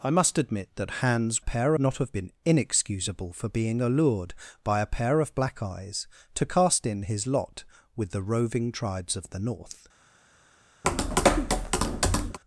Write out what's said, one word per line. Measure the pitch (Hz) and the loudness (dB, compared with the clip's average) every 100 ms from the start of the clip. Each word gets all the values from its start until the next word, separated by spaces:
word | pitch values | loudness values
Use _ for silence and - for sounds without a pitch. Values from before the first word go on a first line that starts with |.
I | 131 | 4
must | 170 175 - | 4 4 2
admit | 135 104 95 - | 0 -2 -4 -6
that | 95 - | -6 0
Hans | 127 117 117 113 | 2 4 2 0
pair | - 120 131 156 | -2 0 2 4
not | 135 - | 2 0
have | 131 | -4
been | 101 90 _ | -4 -8 _
inexcusable | 165 160 - - - 98 - 90 90 | 4 4 4 0 0 -4 -6 -6 -10
for | - 107 | -6 -4
being | 113 113 117 | 0 0 0
allured | 123 135 156 104 87 - - - | 2 4 4 2 -4 -12 -18 -6
by | - 104 | 0 0
a | 104 | 0
pair | - 120 156 | 0 2 2
of | 151 | 2
black | - 131 - | 0 -2 -2
eyes | 101 92 98 - - - - | -8 -8 -10 -10 -12 -18 -12
to | - 143 | -2 2
cast | 180 180 - 123 | 4 4 4 0
in | 104 | -4
his | 95 104 120 | -4 -4 0
lot | 135 87 - - - _ | -2 -2 -12 -20 -20 _
with | - 104 | -6 -4
the | 101 | -4
roving | 95 117 117 123 120 | -2 0 2 0 -2
tribes | - 107 92 90 | -4 -4 -4 -4
of | 101 - | -6 -6
the | 95 | -6
North. | 110 90 85 - - _ _ _ _ _ _ _ _ _ - - - - - - 262 - - - - - - - - - | -4 -6 -12 -18 -20 _ _ _ _ _ _ _ _ _ -2 -2 -2 4 4 4 0 -4 -4 -4 -4 -2 0 0 -2 -10